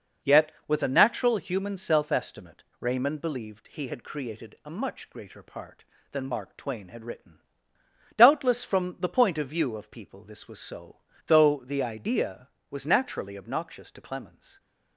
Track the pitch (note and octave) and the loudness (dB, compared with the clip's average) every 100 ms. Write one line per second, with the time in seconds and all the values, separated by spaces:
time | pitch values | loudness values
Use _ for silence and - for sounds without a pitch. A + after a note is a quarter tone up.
0 | _ _ - D3 D3+ _ - D3+ C3+ C#3+ | _ _ 6 6 4 _ -2 0 2 6
1 | A3 - B3 A3 - F#3 G3+ F#3+ - D#3 | 4 4 0 0 -2 -4 -2 -4 2 2
2 | D3 C#3 - - F2 - _ _ A#2+ B2+ | 2 -2 -2 -10 -16 -20 _ _ -2 0
3 | C#3 D3+ E3 C3+ G#2+ G#2+ - - C3 C3 | -2 -2 -4 -6 -8 -14 -16 -10 -8 -8
4 | - D3+ B2 G#2 A2 - D3 F3 B3+ - | -8 -8 -6 -8 -12 -14 -12 -6 -6 -8
5 | - A#2+ G2+ G2+ - A#2 F2 - _ _ | -14 -12 -12 -16 -12 -12 -12 -16 _ _
6 | _ C#3 C3+ A#2+ F#2+ - - A#2 F#2 A2+ | _ -8 -4 -6 -6 -10 -8 -8 -10 -10
7 | A2+ A2 F#2 E2+ _ _ _ _ _ _ | -10 -10 -14 -20 _ _ _ _ _ _
8 | _ - B3 D4+ C4 A#3 - F#3+ F3+ - | _ 6 6 8 0 0 0 0 -2 -2
9 | F3 - A3+ D#3+ C3+ D#3+ C#3 G#2+ - A#2+ | -2 2 2 2 -4 -2 -2 -2 -10 -16
10 | G2 G2 F#2+ G#2+ - G#2+ - F#2 F2 - | -14 -16 -12 -12 -8 -6 -6 -6 -12 -20
11 | _ _ - D#3 D3+ C#3+ B2+ C#3 B2 A2 | _ _ 4 6 6 4 -4 -2 -2 -2
12 | D3 A#3+ A2 F#2+ A#2+ _ _ C#3 C#3+ G#3 | -2 0 -2 -6 -20 _ _ -8 2 2
13 | C4 - G2+ G2 G2 C#3 E3+ - F#2 - | 2 -6 -6 -8 -6 -6 -6 -14 -14 -16
14 | - C3+ G2 E2 - - _ _ _ | -8 -8 -10 _ -18 -18 _ _ _